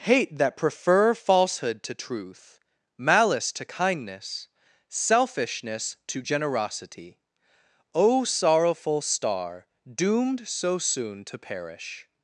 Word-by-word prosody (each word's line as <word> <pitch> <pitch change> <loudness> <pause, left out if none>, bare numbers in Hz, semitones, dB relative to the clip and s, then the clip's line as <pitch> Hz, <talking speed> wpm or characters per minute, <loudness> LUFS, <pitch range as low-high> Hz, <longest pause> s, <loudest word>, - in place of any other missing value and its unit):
Hate 235 - +3
that 140 - +1
prefer 180 +8 +4
falsehood 185 - +1
to - - -7
truth, 100 -7 -11 0.4
malice - - +4
to - - -9
kindness, 140 - -4 0.4
selfishness 220 - 0
to 135 - -6
generosity! 130 - -4 0.7
O 250 +4 +4
Sorrowful 160 -5 +2
Star! 90 -8 -3 0.2
doomed 225 - -1
so 180 0 -1
soon 110 - -2
to - - -13
perish! 85 -2 -11
155 Hz, 100 wpm, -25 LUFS, -, 0.7 s, prefer